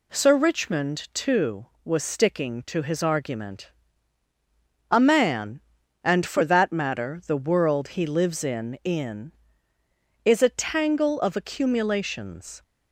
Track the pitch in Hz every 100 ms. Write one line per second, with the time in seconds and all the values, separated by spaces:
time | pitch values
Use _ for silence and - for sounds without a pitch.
0 | _ - 277 285 320 320 - 151 143 151
1 | - - - 247 135 101 117 _ - 160
2 | - - 208 - 131 117 - 170 139 160
3 | 160 156 147 117 101 95 - _ _ _
4 | _ _ _ _ _ _ _ _ _ 233
5 | 262 311 202 117 104 131 _ _ _ _
6 | - 180 175 - 160 180 190 165 139 123
7 | 120 165 - 147 139 175 160 143 139 -
8 | 160 156 180 160 143 117 113 131 180 170
9 | 127 107 139 _ _ _ _ _ _ _
10 | _ _ - 233 254 - - 320 311 302
11 | 294 294 196 196 - - 269 240 214 202
12 | 190 - 98 82 - - _ _ _